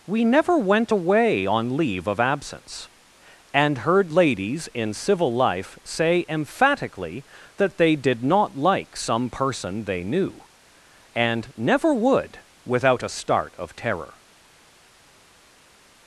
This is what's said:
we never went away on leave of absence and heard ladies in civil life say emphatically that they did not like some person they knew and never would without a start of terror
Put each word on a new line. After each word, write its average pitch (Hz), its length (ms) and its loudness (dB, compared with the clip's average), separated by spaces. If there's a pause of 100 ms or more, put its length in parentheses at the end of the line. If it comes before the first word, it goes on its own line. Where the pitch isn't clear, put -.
we 226 180 0
never 311 320 4
went 214 340 2
away 190 560 2
on 113 300 0
leave 101 320 -2
of 104 140 0
absence - 680 -4 (640)
and 147 260 2
heard 165 340 0
ladies 143 640 0
in 110 200 -4
civil 170 400 0
life 101 500 -2
say 170 460 0
emphatically 143 960 -2 (320)
that 196 200 -2
they 165 180 4
did 127 280 -2
not 196 320 2
like 143 400 0
some 120 340 -2
person 110 560 -4
they 92 180 -4
knew 147 400 -4 (720)
and 117 420 -2
never 269 360 2
would 214 460 0 (240)
without 123 380 2
a 107 80 -6
start 85 480 -4
of 87 180 -10
terror 95 440 -6 (1900)